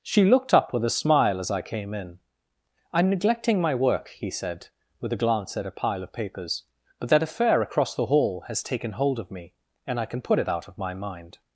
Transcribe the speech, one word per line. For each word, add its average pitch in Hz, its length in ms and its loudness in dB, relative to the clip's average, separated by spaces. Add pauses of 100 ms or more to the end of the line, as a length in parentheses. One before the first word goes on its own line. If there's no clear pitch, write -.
She - 220 4
looked 247 280 6
up 151 200 4
with 117 100 2
a 117 60 2
smile 123 500 4
as 92 120 -4
I 95 100 0
came 104 320 -6
in. 90 260 -8 (720)
"I'm 180 180 2
neglecting 202 520 0
my 160 140 0
work," 120 340 0
he 101 220 -8
said, 87 360 -8 (320)
with 113 140 -4
a 117 40 -4
glance 113 400 -2
at 101 80 -4
a 95 60 -8
pile 101 320 -4
of 90 80 -12
papers, 95 520 -8 (360)
"but 123 100 -6
that 151 140 4
affair 170 380 2
across - 340 -2
the 117 120 -2
hall 110 400 0
has 117 160 -6
taken 117 300 -4
hold 131 260 0
of 101 120 -10
me 87 220 -12 (320)
and 123 140 -4
I 117 60 -2
can 127 160 -8
put 208 180 0
it 110 100 -2
out 85 180 -4
of 92 100 -16
my 92 160 -4
mind." 92 440 -10 (180)